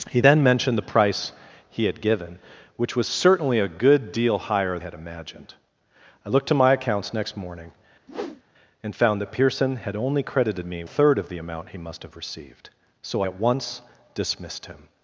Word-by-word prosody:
He 125 - +1
then 140 +4 +7
mentioned 125 -2 +3
the - - -1
price 105 -3 +1 0.4
he - - -3
had - - -2
given, 90 -6 -2 0.4
which 120 +1 -3
was 120 - 0
certainly 160 -10 +3
a 100 -2 +1
good 135 - +3
deal 115 0 +1
higher 95 -4 -2
had 85 0 -11
imagined. 80 -1 -14 0.7
I - - -10
looked 135 +1 +1
to - - +3
my 130 -2 +6
accounts 115 -8 -2
next 110 -1 -4
morning, 85 -4 -12 1.1
and 105 - -8
found 110 -4 +2
that 100 -1 -7
Pearson 135 0 +1
had 105 -4 -7
only 135 +6 -1
credited 110 -11 -2
me 85 -1 -8
third 145 - +3
of - - -4
the 90 -2 -9
amount 80 0 -10
he 95 - -13
must 85 -1 -12
have - - -17
received, - - -13 0.3
so - - -4
at 95 0 -7
once 120 +1 -1 0.3
dismissed - - -5
him. - - -19
110 Hz, 180 wpm, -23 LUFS, 90-130 Hz, 1.1 s, then